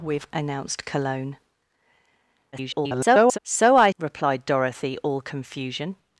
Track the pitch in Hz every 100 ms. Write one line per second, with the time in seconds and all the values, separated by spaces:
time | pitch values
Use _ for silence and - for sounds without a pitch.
0 | 160 147 - - 147 139 - - - 143
1 | 135 131 135 139 _ _ _ _ _ _
2 | _ _ _ _ _ - 131 - 143 127
3 | 131 226 240 - - - 226 262 208 -
4 | 151 - 147 135 - 139 131 120 139 131
5 | 151 139 131 143 127 143 131 123 156 196
6 | _